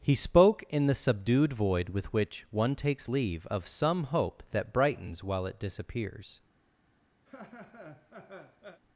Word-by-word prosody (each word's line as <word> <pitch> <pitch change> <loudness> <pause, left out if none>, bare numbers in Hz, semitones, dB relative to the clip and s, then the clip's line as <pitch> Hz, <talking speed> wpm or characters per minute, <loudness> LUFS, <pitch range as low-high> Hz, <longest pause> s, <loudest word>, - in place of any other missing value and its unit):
He 140 - +4
spoke 185 - +6
in 145 -1 +1
the 140 - +3
subdued 125 +6 +2
void 95 -6 -1
with 100 +2 -6
which 105 -2 -3
one 110 +5 0
takes 140 0 -3
leave 115 -10 -3
of 95 -4 -5
some 165 +2 +1
hope 165 +5 -2
that - - -3
brightens 85 +3 -1
while 95 -1 -3
it 95 - -9
disappears. 100 +2 -8
115 Hz, 125 wpm, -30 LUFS, 95-140 Hz, -, spoke